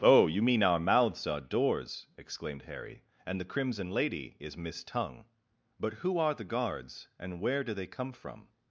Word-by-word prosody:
"Oh, - - +11
you 90 +7 +1
mean 120 -2 +5
our 90 -3 +6
mouths 110 +2 +4
are 75 -1 0
doors!" 65 -3 0
exclaimed 70 -2 -7
Harry, - - -10 0.2
"and 95 +2 -3
the 90 - -7
crimson 120 -9 -1
lady - - -1
is 75 0 -9
Miss 85 -1 -6
Tongue; 115 - -4 0.5
but 110 0 -3
who 185 0 +1
are 155 -2 +3
the 125 - -8
guards, 65 -8 -3
and 90 0 -7
where 135 +8 +1
do 110 -5 -3
they 95 -2 -4
come 130 +7 -5
from?" 125 - -13
100 Hz, 185 wpm, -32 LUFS, 85-125 Hz, 0.5 s, Oh